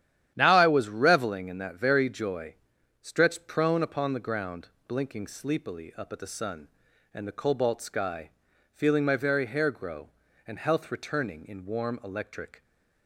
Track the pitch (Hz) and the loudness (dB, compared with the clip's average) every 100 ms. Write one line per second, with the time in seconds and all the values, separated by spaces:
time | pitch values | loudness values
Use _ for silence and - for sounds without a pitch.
0 | _ _ _ - 147 185 170 147 104 107 | _ _ _ 4 6 8 8 6 2 2
1 | 143 170 120 98 92 92 95 90 123 139 | 6 6 4 -4 -6 -8 -8 -2 2 2
2 | 131 107 104 87 80 - _ _ _ _ | 2 -2 -4 -4 -10 -16 _ _ _ _
3 | - - 165 165 - - 160 165 156 - | -6 4 4 2 -6 0 2 2 0 -2
4 | 139 131 110 110 92 87 - _ - 123 | -2 -2 -4 -4 -4 -8 -14 _ -6 -4
5 | 135 110 98 - 135 156 127 85 80 - | -4 -6 -10 -8 -4 -4 -6 -10 -12 -12
6 | 101 107 95 - 107 80 73 _ _ _ | -12 -10 -10 -8 -8 -8 -16 _ _ _
7 | _ - 101 - 143 131 123 113 - 110 | _ -10 -8 -2 -2 2 0 0 -6 -4
8 | 95 82 78 _ _ _ _ _ 147 147 | -4 -6 -12 _ _ _ _ _ 2 4
9 | 143 135 143 139 123 139 156 113 90 76 | 2 2 2 0 0 -2 -2 -2 -10 -10
10 | 73 _ _ _ - 101 151 160 - 120 | -14 _ _ _ -14 -6 0 0 -2 -10
11 | - 151 117 78 78 98 92 113 117 120 | -4 -4 -4 -8 -14 -12 -6 -4 -4 -6
12 | 98 98 104 - 82 - _ _ _ _ | -6 -8 -8 -10 -14 -16 _ _ _ _